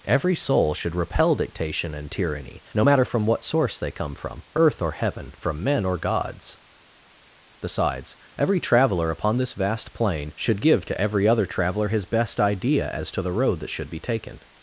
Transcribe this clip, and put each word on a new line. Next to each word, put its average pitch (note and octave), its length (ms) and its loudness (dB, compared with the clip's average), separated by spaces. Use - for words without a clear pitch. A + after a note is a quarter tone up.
Every C#3 300 2
soul F#2 380 2
should - 220 -2
repel C#3+ 400 2
dictation D#2+ 580 -4
and D2 160 -8
tyranny, D2 540 -4
no G#2+ 100 4
matter C3 240 6
from G#2+ 220 0
what A2+ 160 2
source D#3 360 0
they D2 120 -4
come D2 240 -6
from - 280 -10
earth D#3+ 260 4
or E2 120 0
heaven, F2+ 440 -4
from D#2 260 -4
men B2 220 0
or F#2 120 0
gods. F#2+ 600 -4
Besides, D2+ 540 -2
every F3+ 240 0
traveler G#2 500 2
upon G#2+ 240 0
this B2+ 180 -2
vast G2+ 400 -2
plain D#2 440 -2
should G#2 240 0
give A2 240 4
to - 160 -4
every G2+ 260 2
other A2 180 4
traveler F#2+ 440 0
his G2+ 160 0
best A2+ 340 -2
idea G#2 540 2
as - 180 -6
to - 100 -2
the F2+ 120 -2
road G#2 260 2
that C2 100 -8
should - 200 -6
be E2 100 -8
taken. A2 420 -6